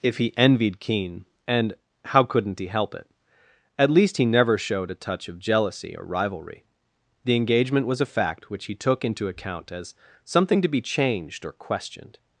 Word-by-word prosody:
If 120 -2 0
he 115 -1 -1
envied 120 -6 +5
Keene 95 -6 -4 0.2
and 115 -4 +1 0.3
how 135 -1 +6
couldn't 105 -6 -2
he 95 - -6
help 105 +1 -3
it - - -15 0.7
at 140 - +6
least 185 +5 +5
he 130 - +4
never 115 -2 +4
showed 95 -2 -3
a - - -8
touch - - -7
of 85 0 -13
jealousy 110 0 -1
or - - -13
rivalry. - - -5 0.6
The 125 -1 +3
engagement 120 +3 +2
was 130 0 -2
a 145 - +2
fact - - -3
which - - -8
he 105 - -8
took 130 +5 0
into 110 -4 -3
account 95 - -9
as 90 0 -11 0.3
something 190 +3 +3
to 180 - +3
be 135 -7 -1
changed 115 - -2
or - - -9
questioned. - - -9
115 Hz, 185 wpm, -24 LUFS, 100-130 Hz, 0.7 s, how